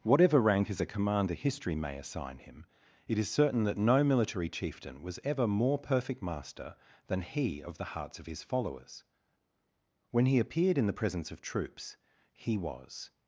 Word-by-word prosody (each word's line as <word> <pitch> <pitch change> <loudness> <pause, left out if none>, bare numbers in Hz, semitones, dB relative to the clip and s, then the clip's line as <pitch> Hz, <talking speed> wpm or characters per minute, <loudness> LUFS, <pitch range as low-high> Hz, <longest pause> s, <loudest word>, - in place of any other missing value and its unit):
Whatever 155 0 +7
rank 105 -2 +4
as 100 - -3
a - - +1
commander 100 -2 0
history 135 - -2
may 75 -3 -4
assign 65 -1 -8
him, - - -19 0.4
it 110 - +1
is 110 - 0
certain 140 -7 +3
that 105 - -1
no 120 +6 +6
military 120 -11 +2
chieftain 70 -4 -8
was 90 0 -7
ever 140 -3 +1
more 115 +7 +2
perfect 130 -2 -1
master 80 -7 -8 0.3
than 95 - -1
he 95 - -3
of - - -11
the - - -7
hearts - - -8
of - - -15
his 80 -1 -8
followers. 80 - -5 1.1
When 120 +1 +4
he 130 -1 +5
appeared 170 +9 +2
in 120 -6 +3
the 100 - +1
presence 95 -8 -3
of - - -13
troops - - -6 0.3
he 115 -2 -3
was 65 -9 -8
105 Hz, 175 wpm, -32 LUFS, 85-130 Hz, 1.1 s, Whatever